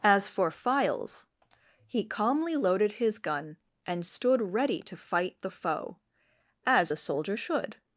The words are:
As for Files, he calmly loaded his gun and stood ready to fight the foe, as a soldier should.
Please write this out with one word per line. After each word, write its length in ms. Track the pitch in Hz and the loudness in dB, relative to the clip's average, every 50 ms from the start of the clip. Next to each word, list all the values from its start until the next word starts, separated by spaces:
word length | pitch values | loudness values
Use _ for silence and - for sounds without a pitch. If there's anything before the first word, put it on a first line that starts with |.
| - | 8
As 240 | 208 202 196 196 | 6 6 6 4
for 220 | - - - 185 160 | 0 0 0 0 0
Files, 760 | - - - 247 262 285 233 160 - - - - - - - _ _ _ _ _ - _ _ _ _ _ _ | -2 -4 -2 0 0 2 2 0 0 -2 -2 -4 -4 -6 -6 _ _ _ _ _ -20 _ _ _ _ _ _
he 180 | _ - 233 220 | _ -4 -4 -4
calmly 520 | 214 - - 208 233 277 311 320 339 330 | -2 -2 0 0 2 2 0 -2 -2 -2
loaded 380 | 285 214 185 185 196 208 208 208 | 0 2 2 4 4 2 0 0
his 260 | - 240 220 214 - | 0 0 0 0 0
gun 380 | - 165 151 143 156 156 156 _ _ _ _ _ _ | -4 -2 -4 -4 -4 -8 -12 _ _ _ _ _ _
and 200 | - 175 175 170 | -6 -4 0 0
stood 360 | - - - - 247 262 240 | 0 0 2 4 4 4 4
ready 400 | 220 185 175 226 277 277 202 - | 2 -2 0 0 0 0 -2 -4
to 160 | - - 180 | -6 -10 -14
fight 400 | - - - 190 175 180 185 - _ | -14 -8 -2 0 0 0 -2 -6 _
the 100 | - 190 | -10 -10
foe, 480 | - - - 175 151 - - - - _ _ _ _ _ _ _ _ _ _ _ _ _ _ | -10 -4 -4 -2 -2 -2 -4 -10 -12 _ _ _ _ _ _ _ _ _ _ _ _ _ _
as 260 | - 254 208 175 156 | 2 4 4 4 2
a 60 | 151 | 0
soldier 400 | - - - 147 143 151 196 202 | -2 0 -2 -2 -2 -2 -2 -4
should. 440 | 226 - - 330 277 - - - _ _ _ _ | -4 -4 -2 -2 -2 -2 -4 -10 _ _ _ _